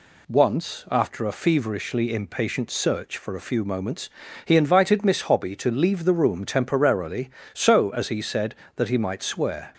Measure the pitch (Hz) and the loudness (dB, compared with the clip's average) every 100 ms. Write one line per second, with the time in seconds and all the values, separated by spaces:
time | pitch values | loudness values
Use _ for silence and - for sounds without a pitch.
0 | _ - - 120 123 127 - - - - | _ -20 -2 2 4 2 -6 -14 -4 -2
1 | - - 107 - 175 160 110 101 - 123 | -2 -4 -6 0 0 2 0 -6 -4 -2
2 | 117 110 101 - 110 - 117 - 165 98 | -2 -2 -6 -4 -4 -4 -6 -2 -2 -2
3 | 92 - - 92 - 120 98 95 98 170 | -6 -12 -8 -10 -4 -4 -2 -4 -6 -8
4 | - - - - - 165 143 180 185 208 | -12 -16 -18 -18 2 4 6 4 6 4
5 | 202 - - 120 92 98 127 120 180 190 | 2 0 2 2 2 -2 -2 2 0 2
6 | 165 170 139 87 98 135 127 135 143 101 | 0 4 2 2 -2 -2 0 2 2 2
7 | 82 98 131 - - - - 220 104 127 | -2 -6 -8 -14 -20 0 4 4 4 -2
8 | 101 107 - 110 110 - - - 113 123 | -4 -4 -4 -2 -4 -6 -18 -4 0 0
9 | 101 98 - - 135 78 - | -2 -4 -8 -4 -4 -4 -10